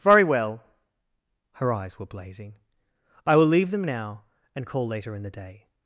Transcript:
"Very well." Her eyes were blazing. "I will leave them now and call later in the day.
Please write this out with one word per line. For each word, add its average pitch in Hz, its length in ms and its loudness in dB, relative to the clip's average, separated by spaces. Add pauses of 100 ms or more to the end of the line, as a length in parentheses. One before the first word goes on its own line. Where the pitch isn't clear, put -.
"Very 202 220 6
well." 117 400 -2 (880)
Her 127 180 -2
eyes 98 280 -8
were 95 80 -12
blazing. 101 500 -16 (680)
"I 151 120 4
will 160 100 8
leave 175 240 2
them 202 140 -4
now 110 400 -8 (320)
and 131 100 -8
call 127 220 -4
later 110 260 -8
in 101 80 -10
the 101 80 -10
day. 98 380 -18 (180)